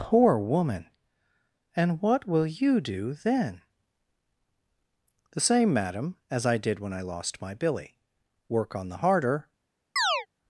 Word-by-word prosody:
"Poor 230 Hz, -, +6 dB
woman! 110 Hz, -, -1 dB, 0.9 s
and 170 Hz, -1 st, +1 dB
what 235 Hz, +3 st, +2 dB
will 160 Hz, -2 st, +2 dB
you 240 Hz, -, +2 dB
do 105 Hz, -, -5 dB
then?" 230 Hz, -, -1 dB, 1.7 s
"The -, -, -4 dB
same, 240 Hz, -3 st, +5 dB
madam, 105 Hz, -, -2 dB
as 125 Hz, -4 st, -3 dB
I 120 Hz, -1 st, +3 dB
did 110 Hz, -1 st, -2 dB
when 100 Hz, -1 st, -8 dB
I 95 Hz, 0 st, -7 dB
lost 90 Hz, -2 st, -6 dB
my 95 Hz, +1 st, -9 dB
Billy, 150 Hz, +6 st, -4 dB, 0.5 s
work 115 Hz, -3 st, -2 dB
on 95 Hz, -2 st, -7 dB
the 90 Hz, -, -11 dB
harder!" 165 Hz, -6 st, +2 dB
145 Hz, 130 wpm, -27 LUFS, -, 1.7 s, Poor